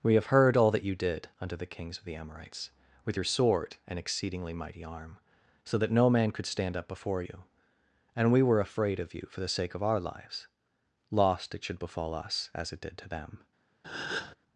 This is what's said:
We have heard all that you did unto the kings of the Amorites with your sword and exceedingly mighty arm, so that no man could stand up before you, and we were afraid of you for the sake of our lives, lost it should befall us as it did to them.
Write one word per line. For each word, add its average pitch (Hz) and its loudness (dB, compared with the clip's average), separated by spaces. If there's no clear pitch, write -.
We 113 6
have 107 4
heard 131 6
all 113 8
that 110 0
you 98 -2
did 87 -2
unto 90 -6
the 87 -10
kings 87 -12
of - -20
the 85 -8
Amorites 78 -14
with 104 -2
your 92 -2
sword 104 2
and 87 -6
exceedingly 90 -6
mighty 80 -10
arm, 80 -12
so - -2
that 107 0
no 120 6
man 113 4
could - -8
stand 92 -4
up 85 -6
before 95 -6
you, 92 -12
and 117 4
we 131 6
were 120 6
afraid 101 -2
of 87 -8
you - -10
for - -12
the 92 -4
sake 90 -4
of 90 -4
our 107 2
lives, - -12
lost 98 2
it - -10
should 90 -6
befall 82 -6
us - -6
as 82 -6
it 92 -16
did 82 -12
to - -18
them. 78 -10